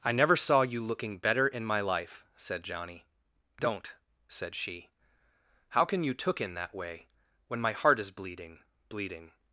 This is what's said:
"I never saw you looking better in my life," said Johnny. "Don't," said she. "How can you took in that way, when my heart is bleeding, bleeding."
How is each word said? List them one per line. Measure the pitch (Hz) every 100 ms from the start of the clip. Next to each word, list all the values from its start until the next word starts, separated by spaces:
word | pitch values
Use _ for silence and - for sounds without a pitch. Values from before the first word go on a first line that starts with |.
"I | 117
never | 117 151
saw | 175 - 139
you | 131 120
looking | 113 113 110 95
better | 107 117 135
in | 120
my | 113 104
life," | 101 87 85 - _
said | - - 90
Johnny. | 87 87 87 87 _ _ _ _ _ -
"Don't," | 123 101 - - _ _ _
said | - 85
she. | - - 87 - _ _ _ _ _ _ _ _
"How | 120
can | - 185
you | 151
took | 127 - -
in | 104
that | 87 87
way, | 95 87 85 - _ _ _ _
when | 120
my | 113
heart | 107 151 120
is | 98
bleeding, | 95 92 87 82 82 _ _ _
bleeding." | 107 98 82 82 _ _